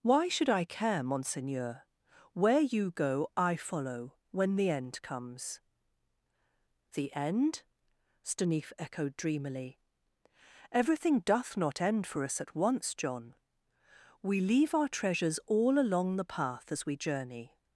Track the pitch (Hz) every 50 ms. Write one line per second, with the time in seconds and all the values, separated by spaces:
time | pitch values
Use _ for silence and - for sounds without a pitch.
0 | - 226 254 294 339 359 - - 320 269 220 185 175 - - - 220 226 208 160
1 | 127 127 139 135 131 - - - 131 139 139 127 123 120 120 - - _ _ _
2 | _ _ - - - _ _ 175 190 214 247 302 311 247 226 214 202 185 175 -
3 | 151 139 135 139 160 - _ - 180 180 170 151 - - - 156 135 131 123 120
4 | 120 139 _ _ _ _ - 185 190 190 196 196 196 185 156 135 127 127 - -
5 | - - - 123 123 123 123 123 - - - - _ _ _ _ _ _ _ _
6 | _ _ _ _ _ _ _ _ _ _ _ _ _ _ _ _ _ _ - 147
7 | 143 139 - 147 143 151 185 233 277 320 320 - _ _ _ _ _ _ _ _
8 | _ _ _ _ _ - - - 190 175 160 156 - - - - 165 - - -
9 | 151 139 139 - - 160 156 147 139 139 131 131 131 127 - _ _ _ _ _
10 | _ _ _ _ _ _ _ _ - - - - - - - 247 240 320 320 -
11 | - 349 294 233 - - 202 240 247 - - 208 170 147 - - 175 196 226 214
12 | 180 - - 160 139 139 - - 143 - - 151 180 226 262 240 - - - -
13 | - 139 127 123 113 117 127 _ _ _ _ _ _ _ _ _ _ _ - -
14 | - - _ _ - 190 202 190 185 190 226 269 302 294 - 311 302 277 - -
15 | - 190 175 - 180 160 156 - - - 220 214 226 254 269 285 269 220 185 180
16 | 180 185 185 190 185 - - - 147 127 123 - - - 147 143 - 151 143 143
17 | - 165 143 135 131 123 123 117 117 123 _ _ _ _ _